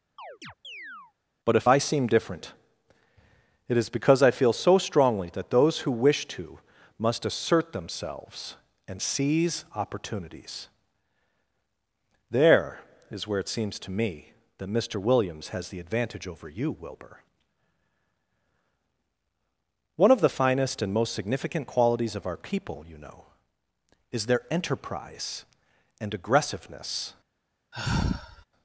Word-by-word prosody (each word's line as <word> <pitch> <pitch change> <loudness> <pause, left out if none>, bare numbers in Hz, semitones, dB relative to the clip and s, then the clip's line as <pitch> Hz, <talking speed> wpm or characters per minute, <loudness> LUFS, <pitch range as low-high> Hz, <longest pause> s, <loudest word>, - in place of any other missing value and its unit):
But, 115 -1 +4
if 115 - +3
I 130 +3 +8
seem 140 -3 +1
different, 115 0 -1 1.1
it 120 - 0
is 115 - +2
because 135 -1 +4
I 125 - +9
feel 125 -2 +3
so 180 +9 +5
strongly 130 - +2
that 95 - -8
those 150 +6 +5
who 145 - -2
wish 140 +4 +3
to - - -11 0.4
must 115 +2 -1
assert 165 -1 +1
themselves 85 - -9 0.3
and 95 0 -11
seize 155 +3 0
opportunities. 100 -3 -8 1.6
There - - +5 0.3
is - - -7
where 100 -2 -1
it - - -9
seems 110 -3 -4
to 95 - -11
me 95 -6 -4 0.3
that 95 - -9
Mister 115 0 -2
Williams 95 -8 +1
has 90 -1 -7
the 95 - -11
advantage 110 +4 -5
over 85 -3 -12
you, - - -4
Wilbur. - - -15 2.8
One 200 +9 +7
of 260 -6 +7
the 150 - +6
finest 130 -1 0
and 100 -2 -2
most 115 +1 0
significant 130 - -4
qualities 120 -3 +1
of 100 - -8
our 90 - -5
people, 85 - -8
you 80 -2 -19
know, 75 -2 -19 0.9
is 115 -3 -4
their 125 -1 +2
enterprise 170 +2 -5 0.5
and 105 0 -7
aggressiveness. 105 - -2
115 Hz, 120 wpm, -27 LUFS, 100-135 Hz, 2.8 s, I